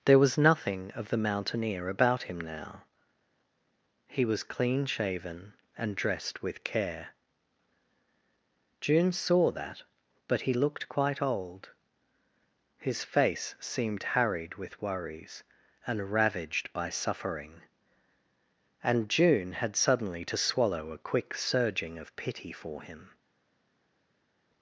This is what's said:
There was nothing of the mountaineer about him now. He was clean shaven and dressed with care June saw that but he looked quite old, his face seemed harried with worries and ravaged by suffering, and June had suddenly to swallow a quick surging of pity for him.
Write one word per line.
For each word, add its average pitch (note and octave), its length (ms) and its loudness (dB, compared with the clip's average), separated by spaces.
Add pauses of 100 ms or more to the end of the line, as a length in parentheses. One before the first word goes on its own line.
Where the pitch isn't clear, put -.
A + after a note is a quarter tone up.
There C#3 140 10
was C3+ 180 6
nothing G#2 580 4
of G#2+ 140 -8
the A#2 80 0
mountaineer G#2 720 -2
about B2 360 2
him F2 180 -8
now. D#2+ 440 -10 (1200)
He - 180 0
was A2 160 0
clean C3 460 -2
shaven F#2 680 -4 (240)
and A2 180 -4
dressed - 480 -4
with F2+ 200 -6
care E2+ 460 -2 (1700)
June E3+ 320 4
saw F3 380 4
that - 320 -10 (440)
but A#2+ 140 2
he C3 120 2
looked C#3+ 360 0
quite C#3+ 320 0
old, F#2 480 -4 (1080)
his - 240 -4
face - 560 2
seemed A2 420 -4
harried F#2 540 0
with - 260 -10
worries F2 600 -6 (420)
and G#2 260 -2
ravaged G#2 640 0
by F2 160 -4
suffering, E2 720 -4 (1200)
and A#2+ 240 2
June G#2+ 460 4
had G#2 220 -4
suddenly G2+ 500 2
to - 120 -4
swallow F2 540 0
a D#2 60 -8
quick - 380 -4
surging F#2 640 -2
of - 160 -14
pity - 360 -8
for D#2 300 -10
him. E2+ 300 -16 (1500)